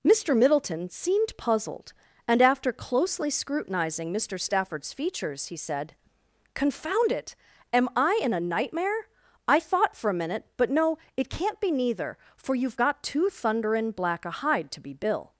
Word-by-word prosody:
Mister 420 -9 +5
Middleton 230 - +3
seemed 400 - 0
puzzled, 220 -2 -2 0.3
and 235 +1 +4
after 260 0 +6
closely 295 +7 -1
scrutinizing 175 - -2
Mister 205 -3 -2
Stafford's 185 -6 -2
features, 270 - -4
he 170 - -10
said, 150 0 -5 0.6
"Confound 380 - +1
it, - - -4 0.4
am 245 +1 +5
I 340 - +4
in 240 - +1
a 175 - -1
nightmare? 350 - -2 0.4
I 295 - +8
thought 365 +6 +1
for 215 - -1
a 180 -4 0
minute, 175 +6 -4
but 245 +1 +2
no, 320 +2 +2 0.2
it 265 -2 -2
can't 415 +5 -3
be 395 -6 0
neither, 250 -4 -1 0.2
for 265 - -3
you've 255 -1 -2
got 285 +4 +1
too 340 +8 +1
thunderin' 225 - -1
black 175 -2 -2
a 170 - -6
hide 275 - 0
to - - -9
be 140 - -12
Bill." 210 +10 -3
250 Hz, 165 wpm, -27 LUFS, 185-315 Hz, 0.6 s, I